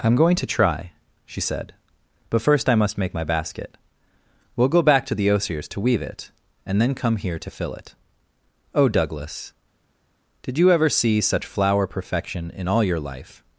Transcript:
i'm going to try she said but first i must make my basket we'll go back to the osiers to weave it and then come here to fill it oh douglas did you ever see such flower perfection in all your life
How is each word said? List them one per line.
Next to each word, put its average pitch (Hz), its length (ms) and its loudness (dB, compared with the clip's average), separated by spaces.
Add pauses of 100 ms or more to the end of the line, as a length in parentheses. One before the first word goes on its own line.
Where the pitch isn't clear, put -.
i'm 113 120 4
going 165 220 4
to - 100 -4
try 85 460 0 (320)
she - 160 -8
said - 320 -6 (580)
but 113 100 2
first 147 260 2
i 123 80 2
must 107 220 0
make 95 160 -2
my 85 100 -4
basket - 540 -4 (760)
we'll 123 120 2
go 165 140 2
back 139 240 4
to - 100 -4
the 98 120 0
osiers 101 420 0
to - 100 -8
weave 107 220 0
it - 300 -12 (340)
and 98 160 0
then 127 140 2
come 113 220 -2
here 87 220 -4
to - 120 -10
fill 73 240 -6
it - 200 -20 (800)
oh 139 160 4
douglas 78 640 -2 (880)
did 127 160 -4
you 180 120 6
ever 160 200 4
see 107 320 2
such - 240 -2
flower 98 400 0
perfection 87 680 -6
in 90 160 -6
all 110 160 2
your 85 160 0
life 69 420 -12 (160)